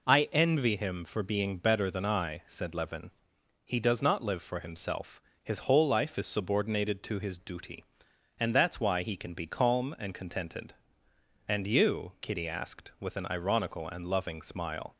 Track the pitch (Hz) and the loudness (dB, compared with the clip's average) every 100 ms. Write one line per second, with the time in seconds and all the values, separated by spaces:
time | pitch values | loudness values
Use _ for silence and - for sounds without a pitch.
0 | - 143 147 156 165 160 123 101 101 90 | 6 6 6 4 4 4 4 2 0 -2
1 | 85 110 101 104 98 92 110 110 95 92 | -4 -4 0 2 2 2 2 4 2 0
2 | 101 104 82 78 - - 87 85 80 80 | 0 2 0 -6 -12 -6 -4 -2 -4 -6
3 | 87 _ _ _ _ _ _ 123 117 120 | -10 _ _ _ _ _ _ 0 2 4
4 | 143 151 107 92 - 87 87 82 - - | 2 2 0 -4 -4 -6 -6 -4 -4 -4
5 | - - _ _ - 107 - 139 156 110 | -6 -16 _ _ -6 -4 4 6 6 2
6 | 147 - - - 95 101 104 107 104 98 | 2 -2 0 -2 2 0 2 0 0 -2
7 | - 101 101 92 - 87 - - _ _ | -2 -4 -2 -6 -8 -8 -8 -14 _ _
8 | - _ _ _ 117 117 170 - 107 90 | -20 _ _ _ 2 2 2 2 2 2
9 | 95 95 90 87 82 - 123 123 127 - | -2 -6 -6 -8 -8 2 2 2 -2 -6
10 | 101 - 92 - 82 - - - _ _ | -8 -6 -6 -6 -6 -8 -12 -20 _ _
11 | _ _ _ _ - 104 98 123 202 90 | _ _ _ _ -4 -2 2 4 4 0
12 | 85 - - 90 82 82 - - - _ | -8 -12 -6 -4 -4 -4 -6 -10 -18 _
13 | 95 101 92 90 90 113 92 87 80 87 | -6 -4 -4 -2 2 0 0 -4 -6 -6
14 | 87 95 90 80 - 90 85 76 - | 0 0 0 -8 -8 -6 -4 -4 -8